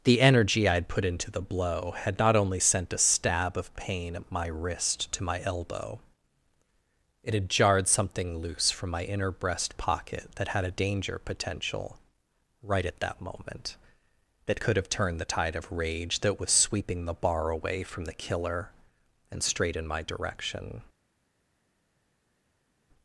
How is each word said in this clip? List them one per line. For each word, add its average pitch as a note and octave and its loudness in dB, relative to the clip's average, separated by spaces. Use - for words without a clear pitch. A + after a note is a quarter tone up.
The A#2+ 8
energy A2+ 8
I'd F2 4
put G2+ -2
into F2+ -2
the G#2 -4
blow F2 -2
had - -4
not A2 6
only F#2+ 2
sent - 2
a F#2+ -4
stab F2+ 2
of - -6
pain F2 -6
at - -10
my F2 -2
wrist E2 -4
to - -4
my F2 -2
elbow. F2 -4
It A2 -2
had G2 0
jarred G2 6
something F2+ 0
loose E2 0
from - -4
my E2+ -4
inner G2 -2
breast - -4
pocket - -4
that - -4
had G2 0
a F2+ -2
danger F#2+ -2
potential, - -6
right G2 0
at - -6
that - -4
moment, - -10
that G#2 -2
could - 2
have F#2+ 0
turned F2 -2
the D#2+ -4
tide E2 -2
of E2+ -6
rage E2 -2
that G2+ 2
was F#2 -2
sweeping F2+ 2
the E2+ -4
bar E2 0
away F2+ -2
from - -8
the E2 -8
killer F2 -4
and F#2 -6
straight E2+ 0
in D#2+ -4
my D#2 -4
direction. - -8